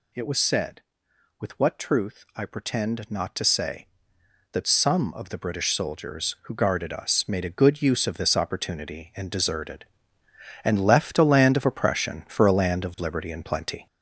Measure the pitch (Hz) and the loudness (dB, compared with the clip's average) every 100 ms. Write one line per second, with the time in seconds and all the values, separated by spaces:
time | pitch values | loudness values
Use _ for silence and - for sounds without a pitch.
0 | _ - 120 139 - 117 85 - _ _ | _ -8 -4 -2 0 0 -2 -10 _ _
1 | _ _ _ _ - - 143 - - 135 | _ _ _ _ -12 0 0 0 0 0
2 | 101 - - - 104 107 - 117 107 113 | 0 -10 -16 -10 -8 -8 -6 -4 -2 -4
3 | 107 104 92 - 107 - 80 67 - _ | -6 -6 -6 -2 -2 0 -4 -6 -16 _
4 | _ _ _ _ _ 95 - - 143 175 | _ _ _ _ _ -4 0 2 2 2
5 | 107 - - 87 87 85 - - 80 78 | -2 -6 -10 -8 -6 -4 -4 -4 -4 -6
6 | - 80 - - - 113 101 90 82 78 | -10 -6 -8 -8 -12 0 0 0 -4 -8
7 | - - - 95 87 - 139 147 139 123 | -4 -2 -2 -4 -4 4 4 6 0 0
8 | - 87 92 - 85 92 - 82 78 78 | -2 -2 0 0 0 -4 -4 -6 -8 -12
9 | 82 - 95 98 90 80 78 69 - _ | -14 -10 -6 -2 -2 -4 -8 -12 -16 _
10 | _ _ _ _ - - - 104 98 123 | _ _ _ _ -20 -4 0 2 6 6
11 | - - 151 139 131 135 131 - - - | 4 2 6 8 6 4 0 2 0 0
12 | - - - - 104 95 92 90 90 90 | -6 -8 -10 4 6 6 2 0 -4 -4
13 | 82 80 80 80 - 78 80 - - _ | -6 -4 -6 -10 -6 -6 -6 -12 -16 _